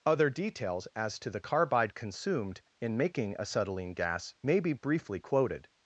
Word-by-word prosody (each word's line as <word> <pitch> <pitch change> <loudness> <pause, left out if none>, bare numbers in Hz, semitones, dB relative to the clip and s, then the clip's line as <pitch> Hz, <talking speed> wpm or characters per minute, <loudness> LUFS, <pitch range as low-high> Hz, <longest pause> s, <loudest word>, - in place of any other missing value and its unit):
Other 155 -1 +6
details 130 - -3
as 110 0 -2
to - - -5
the 105 - -5
carbide 120 -7 +3
consumed 105 - -3 0.2
in 115 -2 -1
making 125 - 0
acetylene 95 -3 -2
gas 85 +1 -2
may 150 +9 +5
be 175 -6 +1
briefly 140 - -1
quoted. 135 +6 +1
115 Hz, 155 wpm, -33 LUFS, 100-150 Hz, 0.2 s, Other